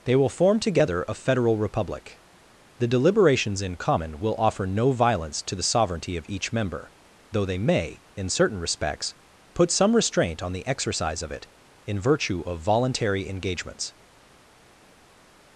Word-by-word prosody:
They 125 - +3
will 135 -1 +5
form 195 - +4
together 215 -8 +2
a - - -4
federal 120 -4 +1
republic: 105 -1 -5 0.6
the 120 - +1
deliberations 125 - +4
in 95 -2 -5
common 80 -2 -2
will 110 +1 -1
offer 110 -2 +1
no 110 +8 +2
violence 115 - +1
to - - -6
the 90 -3 0
sovereignty 95 -6 0
of 80 - -10
each 100 -2 -5
member, 105 -8 -5 0.4
though 105 -2 0
they 95 -1 -4
may, - - 0 0.2
in 100 -2 -6
certain 90 - +2
respects, - - -3 0.4
put 175 0 +4
some 195 +6 +5
restraint 90 - +2
on 90 0 -6
the 90 -1 -8
exercise - - -2
of - - -9
it, - - -11 0.4
in 105 -1 -4
virtue 110 - +1
of 90 -2 -8
voluntary 105 -1 0
engagements. 95 -4 -6
105 Hz, 155 wpm, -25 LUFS, 90-125 Hz, 0.6 s, will